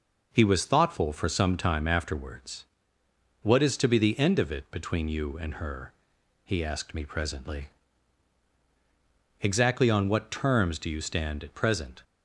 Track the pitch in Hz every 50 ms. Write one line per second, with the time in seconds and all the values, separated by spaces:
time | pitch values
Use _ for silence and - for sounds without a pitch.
0 | _ _ _ _ _ _ _ - 113 98 98 90 - - 135 147 170 165 - -
1 | 85 76 76 - - 85 - - 101 92 92 87 - 92 80 78 76 80 85 85
2 | - - - 73 65 64 57 - _ - - - - _ _ _ _ _ _ _
3 | _ _ _ _ _ _ _ _ - 104 117 139 147 143 - - - 123 120 110
4 | 107 107 110 - 135 175 196 147 92 71 73 69 - _ - 87 - - - 85
5 | 80 78 78 78 76 73 69 82 82 78 71 - 82 73 69 65 65 - _ _
6 | _ _ _ _ _ _ _ _ _ - 101 87 80 76 76 - - - - 80
7 | 73 - - 80 78 76 76 67 65 76 73 71 71 - _ _ _ _ _ _
8 | _ _ _ _ _ _ _ _ _ _ _ _ _ _ _ _ _ _ _ _
9 | _ _ _ _ _ _ _ _ - 104 92 113 120 123 123 - 131 117 107 101
10 | 98 98 104 110 - - - - - 139 131 117 95 85 80 78 - 85 78 80
11 | - - - 85 78 76 76 73 73 - _ - - 113 110 82 71 64 - -
12 | _ _ _ _